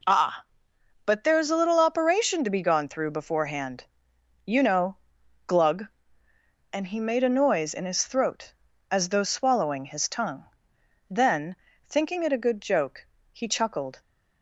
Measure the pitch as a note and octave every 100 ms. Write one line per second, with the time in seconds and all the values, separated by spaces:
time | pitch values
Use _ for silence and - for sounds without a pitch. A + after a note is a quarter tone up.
0 | F3+ F#3+ D3+ - - _ _ _ _ _
1 | - G#3 D#4 D#4+ D4+ D#4+ E4+ E4 D#4+ E4
2 | D#4+ F#4+ A#4 F4+ A3+ F#3+ F3 D#3 D3 D#3+
3 | D#3 D3+ - D#3+ D3 C#3+ C3+ B2 - _
4 | _ _ _ _ - B3 B3 F#3 F#3 -
5 | _ _ _ _ - F3 D#3 F3+ G#3+ _
6 | _ _ _ _ _ _ _ G3 F#3 A3
7 | A3 A#3+ B3+ B3+ C#4+ F#3 D#3 - F3+ F#3
8 | - C4 G#3+ - - _ _ _ _ G3
9 | F3+ G3+ G3 - C4 A#3+ D3+ C#3 C#3 D3
10 | - - G3+ F3 - _ _ _ _ _
11 | _ F#3+ B3+ D#3 D#3 F#3 _ _ _ C#4+
12 | D#4 F4+ D#4+ C4 A#3+ G#3+ - F3+ C#3 -
13 | _ _ _ - A3 - A3+ D#3 C3+ -
14 | _ _ _ _